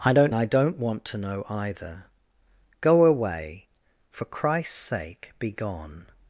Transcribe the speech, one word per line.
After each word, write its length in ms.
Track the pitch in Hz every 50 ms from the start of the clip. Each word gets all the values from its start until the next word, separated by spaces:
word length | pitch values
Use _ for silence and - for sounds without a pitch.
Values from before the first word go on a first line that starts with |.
| -
I 100 | 131 127
don't 200 | 143 143 147 113
I 120 | 113 117
don't 320 | 110 - 131 139 160 175
want 280 | - 120 117 110 104 _
to 120 | - -
know 280 | 107 98 98 98 98 101 -
either. 560 | 107 104 101 104 98 - 87 82 82 92 92 _ _ _ _ _ _ _ _ _ _ _ _ _ _ _
Go 240 | - 156 165 170 170
away, 640 | 165 151 127 113 98 85 80 78 78 85 98 _ _ _ _ _ _ _ _ _ _
for 140 | _ - -
Christ's 540 | _ - - - 151 156 170 160 - - -
sake, 540 | - - 123 95 80 82 87 _ - - _ _
be 120 | 123 110
gone!" 560 | 104 - 110 104 92 80 78 78 76 85 85 _ _ _ _